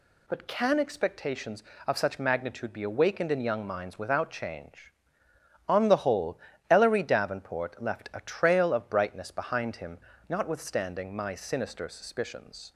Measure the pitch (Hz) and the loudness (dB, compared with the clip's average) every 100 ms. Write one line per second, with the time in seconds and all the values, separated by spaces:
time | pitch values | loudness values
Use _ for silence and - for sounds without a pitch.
0 | _ _ _ 254 - - 247 294 285 - | _ _ _ -8 -8 -2 2 2 0 -2
1 | 196 - 147 131 113 107 - - - 139 | -4 -2 -6 -6 -8 -10 -14 -8 -4 0
2 | 147 - 135 127 127 - 117 107 104 110 | 0 2 2 2 0 -8 -8 -4 -4 2
3 | 175 202 165 143 117 110 101 92 90 - | 2 2 -2 0 0 -2 -4 -6 -8 -8
4 | 107 139 160 - 92 78 69 - - _ | -2 0 -2 -6 -8 -10 -16 -20 -20 _
5 | _ _ _ _ _ _ - 190 220 180 | _ _ _ _ _ _ 2 4 6 6
6 | 135 104 82 - - _ _ 180 226 214 | 6 2 0 -8 -20 _ _ 6 8 4
7 | 139 117 101 98 - 82 85 - 117 95 | 2 2 2 -4 -6 -6 -6 -4 -6 -6
8 | - 107 - - 165 180 175 120 - 104 | -8 -12 -12 2 4 4 2 0 2 2
9 | 104 95 - - - 123 117 110 87 85 | 2 -2 -10 -10 -4 -4 -4 -8 -12 -12
10 | - - _ 180 185 156 - 113 92 90 | -20 -20 _ -4 -4 -6 -4 -4 -4 -6
11 | 92 104 101 92 - 143 104 - 82 - | -8 -6 -6 -8 -6 -4 -4 -8 -10 -10
12 | - - 113 64 - - - | -12 -8 -8 -10 -18 -20 -20